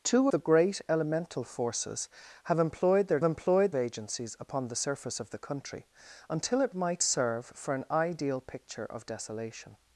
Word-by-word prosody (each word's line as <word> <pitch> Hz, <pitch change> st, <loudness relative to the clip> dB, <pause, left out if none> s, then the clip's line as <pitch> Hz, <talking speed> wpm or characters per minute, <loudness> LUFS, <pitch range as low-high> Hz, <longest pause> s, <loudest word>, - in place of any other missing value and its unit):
Two 250 Hz, +3 st, +5 dB
the 170 Hz, -, +3 dB
great 165 Hz, +6 st, +5 dB
elemental 160 Hz, -2 st, 0 dB
forces 120 Hz, -1 st, -3 dB, 0.4 s
have 170 Hz, -1 st, +2 dB
employed 185 Hz, +4 st, +4 dB
their -, -, +4 dB
employed 185 Hz, +4 st, +4 dB
agencies 120 Hz, -3 st, -3 dB
upon 135 Hz, -2 st, -5 dB
the 120 Hz, -, -9 dB
surface 135 Hz, -1 st, -2 dB
of 120 Hz, -, -9 dB
the -, -, -10 dB
country 140 Hz, +6 st, -9 dB, 0.4 s
until 165 Hz, -, +1 dB
it 250 Hz, -8 st, 0 dB
might 175 Hz, -1 st, -1 dB
serve 120 Hz, -3 st, +3 dB
for 145 Hz, -, -6 dB
an 130 Hz, -1 st, -4 dB
ideal 155 Hz, -4 st, 0 dB
picture 125 Hz, -3 st, -11 dB
of 120 Hz, -1 st, -11 dB
desolation. 110 Hz, 0 st, -9 dB
145 Hz, 155 wpm, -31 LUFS, 120-170 Hz, 0.4 s, Two